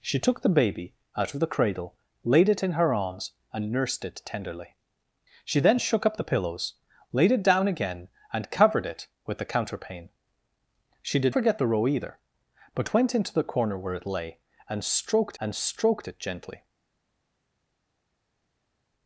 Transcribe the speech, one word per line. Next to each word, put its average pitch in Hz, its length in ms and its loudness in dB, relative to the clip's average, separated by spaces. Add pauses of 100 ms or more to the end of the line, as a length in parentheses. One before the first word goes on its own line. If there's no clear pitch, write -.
She - 140 -2
took 247 240 0
the - 80 2
baby 101 460 2 (200)
out 104 200 -2
of 139 40 -4
the - 140 0
cradle, 95 420 0 (280)
laid 156 260 6
it 202 140 2
in 190 80 0
her 156 220 2
arms, 95 400 -4 (200)
and 107 180 -4
nursed 127 320 -2
it - 220 -10
tenderly. 90 500 -10 (720)
She - 140 0
then 196 180 6
shook - 300 0
up 214 100 0
the 151 60 -6
pillows, 90 500 -2 (380)
laid 160 200 4
it 233 120 0
down 190 240 4
again, 92 420 -4 (240)
and 110 160 -4
covered 127 380 4
it - 200 -10 (200)
with 107 100 -4
the 107 80 -6
counterpane. 95 640 -6 (920)
She - 160 -2
did 127 160 2
forget 226 280 0
the 135 80 2
roe 113 220 2
either, 139 300 -4 (560)
but - 180 -2
went 240 220 4
into 220 180 -2
the 151 120 0
corner 110 340 0
where 92 160 -4
it 87 120 -6
lay, 87 320 -4 (300)
and 104 160 -4
stroked - 560 -2
and 107 160 -4
stroked - 540 -2
it - 100 -12
gently. - 460 -10 (2500)